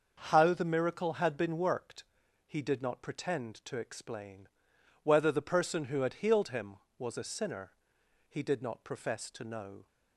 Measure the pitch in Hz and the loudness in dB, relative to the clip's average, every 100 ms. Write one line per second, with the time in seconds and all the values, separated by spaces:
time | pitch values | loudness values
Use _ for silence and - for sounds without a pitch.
0 | _ - - 160 165 180 170 160 170 165 | _ -16 6 8 8 4 2 2 0 -2
1 | 170 139 165 143 170 160 180 139 - - | -6 0 0 2 -2 0 0 0 -4 -20
2 | - _ _ _ _ 151 143 131 127 - | -20 _ _ _ _ -6 -2 0 -2 -4
3 | - - - 170 117 104 - 127 110 - | -10 -6 -4 -4 -4 -12 -8 -8 -8 -12
4 | - 110 101 98 98 _ _ _ _ _ | -10 -10 -10 -16 -20 _ _ _ _ _
5 | 151 151 156 143 - 180 165 175 139 147 | 6 6 6 2 2 0 2 -4 -2 0
6 | 127 - 208 220 196 127 101 98 _ _ | -2 0 2 4 2 -6 -8 -14 _ _
7 | 123 117 110 - 214 107 95 _ _ _ | -6 -6 -8 -6 -4 -6 -10 _ _ _
8 | _ _ _ 156 143 135 120 - - 135 | _ _ _ -8 -2 -2 -2 -8 -10 -6
9 | - 110 - - 113 113 98 101 107 _ | -4 -4 -8 -12 -10 -8 -10 -16 -20 _
10 | _ | _